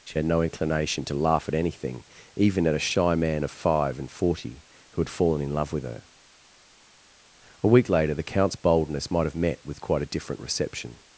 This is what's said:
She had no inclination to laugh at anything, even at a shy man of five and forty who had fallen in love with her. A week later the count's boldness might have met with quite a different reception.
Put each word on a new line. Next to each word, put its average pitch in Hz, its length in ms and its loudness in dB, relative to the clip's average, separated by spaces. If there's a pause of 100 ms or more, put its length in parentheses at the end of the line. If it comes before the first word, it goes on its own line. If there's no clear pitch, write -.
She - 160 -4
had 78 80 0
no 82 160 2
inclination 78 640 -2
to 71 100 -6
laugh 78 340 0
at 76 60 -2
anything, 73 500 -4 (320)
even 92 300 4
at 76 80 4
a 76 40 -2
shy 87 360 2
man 80 280 0
of 71 80 -4
five 73 480 0
and 65 120 -10
forty 82 520 -4 (300)
who - 80 -4
had 73 80 0
fallen 82 320 0
in 71 120 -4
love 76 200 -2
with 69 120 -4
her. 58 200 -12 (1600)
A - 40 2
week 120 220 8
later 78 260 2
the 78 80 -4
count's 95 320 0
boldness 78 560 0
might 85 160 0
have 73 80 -6
met 82 300 -2
with 71 160 -10
quite 73 220 0
a 69 40 -4
different - 340 -8
reception. - 580 -8 (180)